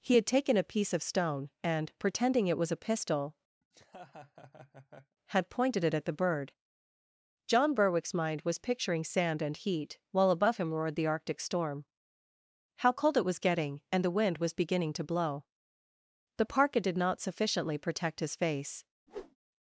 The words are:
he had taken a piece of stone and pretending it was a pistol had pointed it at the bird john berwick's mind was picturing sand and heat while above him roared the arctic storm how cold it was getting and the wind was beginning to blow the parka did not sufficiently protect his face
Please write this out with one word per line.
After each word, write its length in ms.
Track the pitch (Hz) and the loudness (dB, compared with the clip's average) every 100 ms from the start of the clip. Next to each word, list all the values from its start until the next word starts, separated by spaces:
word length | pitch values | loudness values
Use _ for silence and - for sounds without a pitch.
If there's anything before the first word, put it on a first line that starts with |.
he 140 | - 240 | 6 4
had 100 | 214 | 6
taken 300 | 262 285 214 | 0 4 2
a 80 | |
piece 300 | - 214 202 | 2 -2 0
of 80 | 170 | -2
stone 480 | - 190 170 143 143 _ | -2 -2 0 -2 -6 _
and 300 | 170 160 156 _ | -2 -2 -4 _
pretending 500 | 196 - 247 254 185 | -4 0 0 2 2
it 100 | 156 | 0
was 140 | 165 | 0
a 140 | 165 - | -2 -4
pistol 500 | 220 - 151 143 _ _ _ _ _ _ 190 160 156 139 - 135 - 135 139 - 143 _ _ _ | -4 -2 -2 -4 _ _ _ _ _ _ -20 -20 -20 -20 -20 -20 -20 -20 -20 -20 -20 _ _ _
had 220 | 196 175 | -2 0
pointed 360 | - 254 202 | -2 0 2
it 80 | 165 | 2
at 120 | 151 | 2
the 80 | 156 | -2
bird 400 | 151 185 151 135 _ _ _ _ _ _ _ _ _ - | 0 0 0 -6 _ _ _ _ _ _ _ _ _ 2
john 280 | 233 302 | 2 4
berwick's 380 | 240 196 170 - | 4 2 2 -2
mind 300 | 175 160 151 | -2 -2 -2
was 160 | 170 170 | -4 -4
picturing 440 | - 247 - 165 | -4 -4 -2 -2
sand 380 | 160 190 170 156 | -2 0 0 -2
and 160 | 151 147 | -4 -4
heat 420 | 202 165 143 - _ | -4 -4 -4 -12 _
while 180 | 190 190 | 2 4
above 240 | 170 208 | 4 2
him 180 | 233 165 | 0 -2
roared 220 | 160 160 | -2 -2
the 120 | 156 156 | 0 0
arctic 340 | 156 - 156 | 0 -4 -8
storm 440 | - 180 160 143 - _ _ _ _ _ _ _ _ - | -4 -2 -2 -4 -10 _ _ _ _ _ _ _ _ 0
how 160 | 247 | 2
cold 240 | 247 302 277 | 4 2 4
it 80 | |
was 140 | 185 175 | 0 0
getting 420 | 185 170 147 143 _ | 0 0 -2 -6 _
and 140 | 185 | 0
the 60 | 180 | 2
wind 260 | 180 214 156 | 2 0 0
was 160 | 165 | -4
beginning 400 | - 165 180 160 | -2 0 0 0
to 100 | 151 | -4
blow 420 | 151 170 165 143 - _ _ _ _ _ _ _ _ - | -2 0 0 -4 -12 _ _ _ _ _ _ _ _ -2
the 80 | |
parka 360 | 220 254 285 226 | 0 2 2 2
did 160 | 190 175 | 0 0
not 240 | 180 - | 0 -2
sufficiently 560 | - - 214 - 156 151 | -6 -2 -2 0 -2 -2
protect 420 | - 160 170 - | -4 -4 -6 -4
his 160 | 156 | -6
face 500 | - 165 143 143 - _ _ _ 403 - _ _ _ | -2 -2 -2 -6 -14 _ _ _ -14 -14 _ _ _